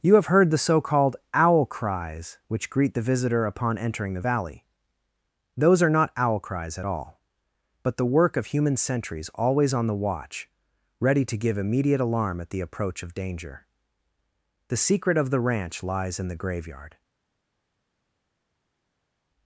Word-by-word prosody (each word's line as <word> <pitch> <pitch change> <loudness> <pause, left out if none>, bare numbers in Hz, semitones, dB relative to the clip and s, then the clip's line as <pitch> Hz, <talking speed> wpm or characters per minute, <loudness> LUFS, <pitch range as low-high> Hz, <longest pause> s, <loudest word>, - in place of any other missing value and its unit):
You 190 +6 +8
have 210 -5 +6
heard 185 +2 +6
the 155 - +3
so 160 +1 +4
called 140 -3 +2 0.2
owl 165 -4 +6
cries 85 -6 -7
which 110 - -5
greet 135 0 +1
the 120 -1 -3
visitor 125 -3 +1
upon 115 +2 -3
entering 110 -4 -5
the 90 - -5
valley. 115 -11 -3 0.9
Those 175 +3 +6
are 170 - +6
not 155 0 +3
owl 120 -4 +1
cries 85 -3 -8
at 95 - -6
all, 95 -7 -7 0.6
but 125 -2 -2
the 125 -1 0
work 170 +4 +4
of - - -2
human 145 -1 0
sentries 105 -12 -3
always 135 +4 +2
on 120 -3 0
the 110 - -1
watch, 100 -5 -6 0.5
ready 135 +3 +3
to 110 -2 -5
give 115 0 -1
immediate 130 +8 +1
alarm 110 -8 -1
at 85 - -15
the 95 - -5
approach 90 +1 -6
of 85 -1 -13
danger. 95 -3 -9 1.0
The 125 - -3
secret 180 - +2
of 145 -4 +1
the 135 -2 +1
ranch 110 -9 -3
lies 95 0 -4
in 95 - -5
the 90 - -8
graveyard." 80 -3 -9
115 Hz, 160 wpm, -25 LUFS, 95-140 Hz, 1.0 s, You